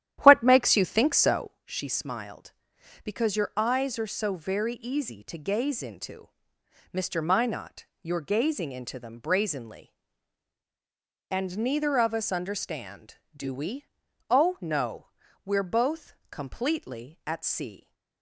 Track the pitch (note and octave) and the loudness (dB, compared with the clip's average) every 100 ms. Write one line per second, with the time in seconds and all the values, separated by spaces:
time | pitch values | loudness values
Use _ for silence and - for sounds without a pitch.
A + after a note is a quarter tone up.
0 | _ - D4 C#4 A#3+ B3+ - A3 F#3 - | _ 8 10 10 8 6 6 2 4 2
1 | C#4+ - - G2+ - _ - - C3+ - | 2 4 2 2 -4 _ -12 -8 -6 -6
2 | C#3 A#2+ G#2 E2 - _ _ _ - - | -6 -8 -8 -14 -20 _ _ _ -20 -14
3 | - - A3+ G#3 G#3 - A3+ C4 C4+ A#3 | -12 -2 0 0 -2 0 0 0 0 -2
4 | A3 - G#3 F#3 F3 G3 A3+ A#3+ A#3 C#4 | -6 -2 -4 -2 -2 -2 -2 -4 -4 -4
5 | A#3 G#2 - D#3+ D3 G#3 C#4 C#4 B2+ F2+ | -4 -10 -12 -8 -2 0 0 -4 -8 -10
6 | - F2 - _ _ _ _ _ _ F#3 | -12 -12 -16 _ _ _ _ _ _ -6
7 | F3+ E3+ D#3+ G3 B3 C3+ E2 - - _ | -2 -2 2 2 2 -4 -8 -18 -20 _
8 | E3 E3+ C#3+ G#3 D4 D4 D3 B2+ B2 B2+ | -6 -4 0 0 0 -2 -6 -6 -8 -10
9 | A2+ A#2 D3 F#3+ G#3 C#3+ A2+ D#2+ - _ | -12 -10 -2 -2 0 -6 -10 -16 -20 _
10 | _ _ _ _ _ _ _ _ _ _ | _ _ _ _ _ _ _ _ _ _
11 | _ _ _ F#3+ F#3+ F#3 A#3+ D4 D4 C#4 | _ _ _ -4 -4 -2 -2 0 0 2
12 | A3+ A3 - F3+ F3+ G3+ - D3 G2+ F#2+ | 0 0 -2 -4 -4 -6 -6 -8 -8 -14
13 | - - _ C#3+ - C3 D#3 C4+ _ _ | -18 -20 _ -8 -8 -4 -6 -6 _ _
14 | _ _ _ B3+ E4+ F4+ E3 D3+ A#2+ F2+ | _ _ _ 4 4 0 -2 0 0 -4
15 | - _ _ _ F#3+ G3+ F#3 A3+ B3+ D#4+ | -16 _ _ _ -2 -2 0 2 2 -2
16 | - _ _ - C3+ - C4+ E4 - A#2 | -12 _ _ -10 -8 -2 -2 -2 -4 -10
17 | B2+ D#3+ - D#3+ - - B2+ G2 _ _ | -12 -12 -8 -6 -6 -6 -6 -8 _ _
18 | _ _ | _ _